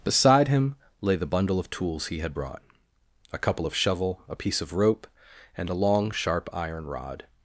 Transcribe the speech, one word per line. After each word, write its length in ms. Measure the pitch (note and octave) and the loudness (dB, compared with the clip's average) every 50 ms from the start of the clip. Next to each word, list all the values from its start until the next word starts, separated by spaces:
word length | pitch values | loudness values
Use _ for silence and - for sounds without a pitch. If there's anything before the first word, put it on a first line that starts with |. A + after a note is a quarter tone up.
| - | -2
Beside 440 | G2+ - - - C3+ C3 C#3 D3 | 0 0 4 6 8 8 8 6
him 280 | C3 C#3+ C3+ C3+ C3+ C#3 _ _ _ _ _ | 4 4 2 2 0 -2 _ _ _ _ _
lay 140 | - G2 G2 | 0 0 2
the 100 | E2 F2 | 2 0
bundle 340 | D#2 F2+ F2+ G2 F#2+ G2 F#2 | 0 0 0 2 2 0 -2
of 100 | F2 - | -2 -6
tools 380 | - - F#2 F2 D#2+ D2+ - | -6 -4 -4 -4 -2 -4 -6
he 120 | - E2+ D#2+ | -6 -6 -6
had 160 | D#2+ D#2+ C#2+ | -6 -6 -4
brought 280 | D2 C#2 C#2 B1+ - _ _ _ _ _ _ _ _ _ _ _ _ _ _ | -6 -6 -6 -10 -14 _ _ _ _ _ _ _ _ _ _ _ _ _ _
a 80 | - - | -10 -2
couple 280 | - - F#2 - E2 | -2 -2 -2 0 -4
of 100 | D#2 - | -4 -2
shovel, 460 | - - G2+ F#2+ F2 F#2 F#2 F#2 - - - | 0 0 0 0 0 -2 -4 -4 -6 -10 -14
a 60 | D#2+ | -12
piece 280 | - - G2+ G2 - | -6 -4 -4 -2 -4
of 120 | - D2+ E2 | -6 -4 0
rope, 340 | F#2 G#2 A2 A2+ - - - _ _ - - - - - - _ | 4 4 4 4 2 -6 -20 _ _ -20 -20 -20 -20 -20 -16 _
and 120 | - F2 F2 | -6 -4 -4
a 40 | F2+ | -2
long, 380 | F2+ G2 G2+ G2+ G#2 G#2 G#2+ | 0 2 4 4 2 2 -2
sharp 380 | G#2 - - G2 E2+ F2 - - - | -4 -4 -2 -2 -2 -2 -4 -6 -6
iron 320 | F2 E2+ D#2+ E2 D#2+ D#2 | -6 -6 -6 -6 -8 -8
rod. 400 | C#2+ C#2 B1+ B1+ C2+ C2 - - _ _ _ | -8 -8 -8 -8 -10 -12 -12 -14 _ _ _